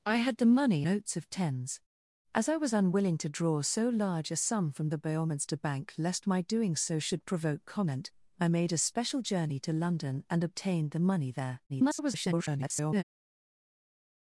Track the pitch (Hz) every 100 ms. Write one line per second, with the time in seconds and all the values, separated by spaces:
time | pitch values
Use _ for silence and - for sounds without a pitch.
0 | - 233 247 226 233 247 285 156 151 202
1 | - 170 - - 165 127 127 - _ _
2 | _ _ _ 226 226 311 294 214 190 196
3 | 196 160 156 147 165 151 143 - 240 226
4 | 202 165 156 160 - 220 160 - 156 151
5 | 160 156 160 147 - 151 151 139 - -
6 | 170 175 202 185 175 226 214 156 - 160
7 | - 170 - 180 160 151 - - 180 135
8 | - - - _ 170 170 170 165 - -
9 | 240 277 214 185 156 139 - 160 170 170
10 | 139 135 - 170 170 - 196 175 151 160
11 | 180 190 131 127 131 127 _ 135 262 302
12 | 294 190 190 170 156 143 139 - 151 170
13 | - _ _ _ _ _ _ _ _ _
14 | _ _ _